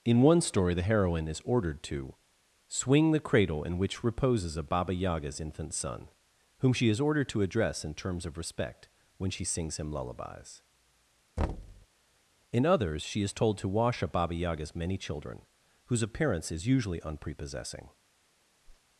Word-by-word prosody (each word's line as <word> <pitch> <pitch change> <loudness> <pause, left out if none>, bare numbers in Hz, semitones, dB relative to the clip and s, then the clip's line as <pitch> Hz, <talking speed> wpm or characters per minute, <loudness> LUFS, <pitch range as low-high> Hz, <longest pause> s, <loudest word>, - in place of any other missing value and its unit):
In 120 +1 +6
one 165 +4 +9
story 100 - +2
the 90 +1 -1
heroine 90 -7 +3
is 80 0 -6
ordered 85 -10 0
to 70 -3 -7 0.5
swing 150 +4 +5
the 155 - +4
cradle 85 - +3
in 85 +3 -4
which 95 +5 -2
reposes 115 - +1
a 80 - -3
Baba 90 +5 0
Yaga's 80 -6 -2
infant 75 -2 -7
son, - - -5 0.5
whom 130 -1 +4
she 120 -1 +4
is 105 - +2
ordered 145 -2 +2
to 105 - 0
address 95 - 0
in 75 - -7
terms 90 +2 -6
of 85 - -9
respect 80 -7 -7 0.3
when 95 +1 -3
she 95 +1 -5
sings 85 -3 -2
him 75 -3 -6
lullabies; 65 -4 -10 1.9
in 120 +2 +3
others 155 - +3
she 110 - -3
is 100 0 -1
told 110 -4 +2
to 105 -2 -3
wash 115 +5 +1
a - - 0
Baba 85 -2 0
Yaga's 85 -2 -4
many 85 +3 -3
children, - - -9 0.4
whose 120 -2 +1
appearance 115 - -1
is 80 +2 -6
usually 120 -11 +2
unprepossessing. 70 -3 -9
90 Hz, 160 wpm, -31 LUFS, 80-120 Hz, 1.9 s, one